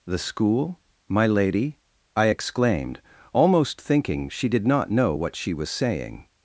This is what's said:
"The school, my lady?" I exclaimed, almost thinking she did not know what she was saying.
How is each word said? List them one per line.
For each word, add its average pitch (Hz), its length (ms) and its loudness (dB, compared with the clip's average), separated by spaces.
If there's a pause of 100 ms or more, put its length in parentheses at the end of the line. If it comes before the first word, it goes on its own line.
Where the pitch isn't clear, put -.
"The 90 100 -2
school, 120 600 0 (280)
my 107 200 2
lady?" 104 500 2 (380)
I 110 140 4
exclaimed, 104 720 -2 (320)
almost 160 480 4
thinking 78 480 -2
she - 180 -4
did 107 180 0
not 139 240 0
know 107 240 2
what 76 220 -4
she - 200 -6
was 76 160 -6
saying. 65 580 -6 (180)